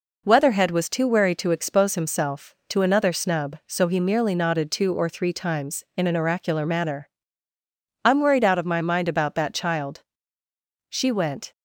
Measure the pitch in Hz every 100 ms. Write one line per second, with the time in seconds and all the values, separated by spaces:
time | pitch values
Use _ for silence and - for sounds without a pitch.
0 | _ _ 196 247 294 196 185 170 170 -
1 | 254 226 190 175 180 165 - 196 196 -
2 | 160 - 143 139 - _ _ 196 190 202
3 | 190 165 - 165 143 151 _ - 175 185
4 | 180 220 226 175 165 165 151 - 196 170
5 | 170 - 180 170 180 156 139 - _ -
6 | 180 170 160 175 - 156 151 170 165 143
7 | 143 _ _ _ _ _ _ _ _ _
8 | 226 277 285 269 214 180 170 170 165 175
9 | 175 160 151 165 156 - 175 165 143 147
10 | _ _ _ _ _ _ _ _ _ -
11 | 262 214 156 135 - _